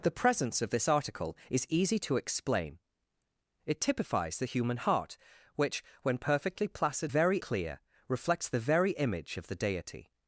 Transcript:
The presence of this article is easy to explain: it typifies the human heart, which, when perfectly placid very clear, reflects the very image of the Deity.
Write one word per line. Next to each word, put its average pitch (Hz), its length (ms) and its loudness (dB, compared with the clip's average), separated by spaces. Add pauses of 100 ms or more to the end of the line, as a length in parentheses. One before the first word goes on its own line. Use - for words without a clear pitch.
The 170 80 4
presence 220 520 2
of 107 80 -2
this 117 160 0
article 156 500 0 (120)
is - 200 0
easy 185 300 2
to - 180 0
explain: 87 640 -2 (840)
it 156 140 -2
typifies 101 600 -2
the 127 80 -2
human 120 320 0
heart, 117 400 0 (380)
which, 143 280 -2 (200)
when 127 140 2
perfectly 147 500 0
placid 151 440 -4
very 160 360 2
clear, 82 400 -4 (260)
reflects 170 400 0
the 123 120 0
very 165 320 2
image 98 460 -2
of 87 100 -10
the 95 80 -6
Deity. 90 560 -4 (160)